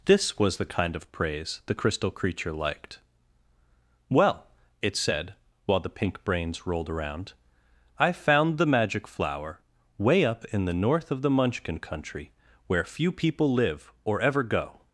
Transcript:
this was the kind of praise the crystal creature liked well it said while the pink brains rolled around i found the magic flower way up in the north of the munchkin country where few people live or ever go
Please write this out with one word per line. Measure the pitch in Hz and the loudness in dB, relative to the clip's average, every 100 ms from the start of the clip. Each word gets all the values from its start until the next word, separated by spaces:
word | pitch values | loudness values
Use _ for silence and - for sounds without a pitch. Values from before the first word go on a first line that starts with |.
this | - 196 - - | 6 4 4 2
was | 101 - | 0 2
the | 80 | -4
kind | - 87 80 | -2 -2 -4
of | - | -10
praise | - 82 76 80 - - | -4 -4 -2 -8 -12 -6
the | |
crystal | 110 113 - 98 | 0 0 0 -4
creature | - 95 85 85 | -2 -4 -2 -6
liked | 78 76 - - - _ _ _ _ _ _ _ _ _ _ _ | -4 -4 -6 -16 -20 _ _ _ _ _ _ _ _ _ _ _
well | 135 190 - - _ _ _ | 4 4 0 -12 _ _ _
it | 104 - | -4 -2
said | - 76 87 - _ _ - | -2 -4 -6 -14 _ _ 0
while | 95 | 0
the | 87 - | 0 -4
pink | 101 - | -4 -2
brains | - 87 85 82 - | -2 -2 -2 -6 -4
rolled | 85 80 | -4 -4
around | 80 76 76 95 - _ _ _ _ _ - | -6 -6 -8 -12 -18 _ _ _ _ _ 0
i | 156 | 0
found | 175 - 147 160 156 | 2 4 4 4 2
the | 160 | 2
magic | 127 110 104 - | 4 2 -2 -8
flower | - 80 73 78 - _ _ _ - | -4 -4 -4 -8 -12 _ _ _ 0
way | 104 185 | 4 4
up | 135 113 - | 4 0 -4
in | 107 | -2
the | 92 87 | 0 2
north | 107 165 - | 2 0 -2
of | 131 | -2
the | 139 | 2
munchkin | 135 127 - - 80 | 2 2 -2 -8 -8
country | - 78 73 71 73 _ _ _ _ | -8 -10 -10 -12 -14 _ _ _ _
where | 90 - | -2 -2
few | - 175 | -2 -2
people | 180 160 - 147 | 0 -2 2 2
live | 123 110 73 - _ - | 2 0 -2 -12 _ -4
or | 104 | 0
ever | 127 139 | 2 0
go | 117 98 73 - _ | 0 -2 -2 -14 _